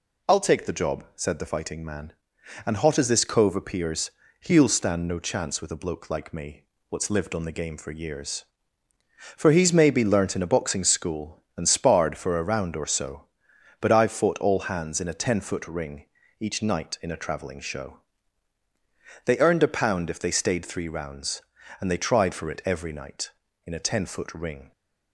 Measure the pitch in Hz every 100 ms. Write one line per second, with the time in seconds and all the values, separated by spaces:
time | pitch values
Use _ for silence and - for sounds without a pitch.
0 | _ _ - 196 - 151 - 82 82 67
1 | - - - 80 85 78 80 80 80 73
2 | 78 _ _ _ - - - 107 156 151
3 | 123 117 - 117 101 92 - 95 82 80
4 | - _ _ _ - 170 123 - 104 85
5 | 85 87 - 107 78 - 80 80 90 80
6 | - 78 - 82 73 76 _ _ _ 85
7 | - 104 87 87 82 80 82 76 - 78
8 | 82 69 71 - _ _ _ _ _ _
9 | _ _ - - 160 160 180 175 151 127
10 | 107 101 95 95 90 127 - 98 87 -
11 | 90 78 76 - _ - 85 - 135 98
12 | 78 76 95 85 85 110 90 78 73 -
13 | 67 71 _ _ _ _ _ _ 101 110
14 | 113 - 104 - 101 95 - 90 78 78
15 | 87 80 - 107 - 95 - 82 78 73
16 | - _ _ _ 107 - 107 85 78 -
17 | 82 80 - 73 71 69 - 71 67 -
18 | _ _ _ _ _ _ _ _ _ _
19 | - - - 123 156 170 151 - 120 92
20 | 85 82 90 - - 90 - - 85 80
21 | 71 69 69 - _ _ - - 95 87
22 | - 120 92 - 80 76 95 87 85 76
23 | 69 - - _ _ _ - 80 - 113
24 | 87 - - - 82 69 69 _ _ _
25 | _